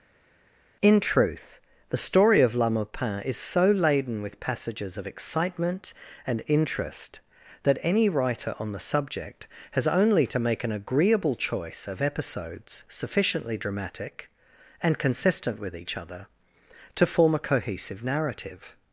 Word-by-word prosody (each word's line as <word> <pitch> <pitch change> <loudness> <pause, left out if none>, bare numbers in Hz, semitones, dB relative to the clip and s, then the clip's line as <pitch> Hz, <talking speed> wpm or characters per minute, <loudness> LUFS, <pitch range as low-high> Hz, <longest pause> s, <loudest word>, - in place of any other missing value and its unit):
In 210 0 +7
truth - - 0 0.3
the - - -1
story 205 +3 +5
of 120 -2 +5
La 115 -1 +2
Maupin 105 -1 -3
is 130 - -2
so 180 +2 +3
laden 140 - +2
with 100 0 -9
passages 110 -6 -6
of 100 - -7
excitement 175 - -3 0.3
and 120 -4 -2
interest 150 0 -1 0.4
that 140 - +3
any 210 +7 +3
writer 130 - -1
on 105 0 -5
the 100 - -7
subject 140 +8 -3 0.2
has - - +1
only 195 -4 +4
to 125 - -2
make 120 -1 -1
an 120 - -2
agreeable 145 - +2
choice - - -5
of - - -8
episodes - - -5
sufficiently 165 - -1
dramatic, 100 -2 -7 0.5
and 165 -2 +2
consistent 125 - +1
with 95 -4 -8
each 85 +1 -7
other, - - -11 0.7
to 175 - +6
form 160 -2 +4
a - - -1
cohesive 110 -8 -2
narrative. 140 0 -5
130 Hz, 135 wpm, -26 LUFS, 110-170 Hz, 0.7 s, In